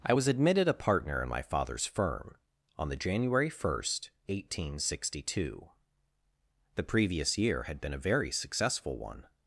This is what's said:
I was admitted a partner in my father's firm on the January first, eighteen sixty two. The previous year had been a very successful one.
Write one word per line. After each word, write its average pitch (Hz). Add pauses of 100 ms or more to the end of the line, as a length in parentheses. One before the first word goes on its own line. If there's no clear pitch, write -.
I 117
was 131
admitted 170
a 139
partner 73
in 64
my 62
father's -
firm 67 (420)
on 76
the 69
January 123
first, - (160)
eighteen 87
sixty -
two. 71 (1040)
The 85
previous 90
year 101
had 76
been 71
a 67
very 101
successful -
one. 53 (200)